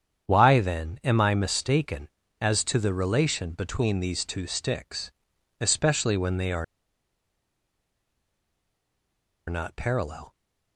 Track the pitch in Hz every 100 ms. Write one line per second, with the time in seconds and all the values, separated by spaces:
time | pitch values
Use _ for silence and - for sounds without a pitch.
0 | _ _ - 95 127 135 92 82 80 104
1 | 135 113 104 101 95 - - 143 156 73
2 | 73 _ _ _ 110 104 - 123 101 92
3 | 92 117 156 - 87 87 101 - 113 98
4 | 90 87 - 98 90 - - - - -
5 | - _ _ _ _ _ 117 - 156 147
6 | 117 101 92 92 92 87 82 _ _ _
7 | _ _ _ _ _ _ _ _ _ _
8 | _ _ _ _ _ _ _ _ _ _
9 | _ _ _ _ - 85 82 - 120 123
10 | 76 - - _ _ _ _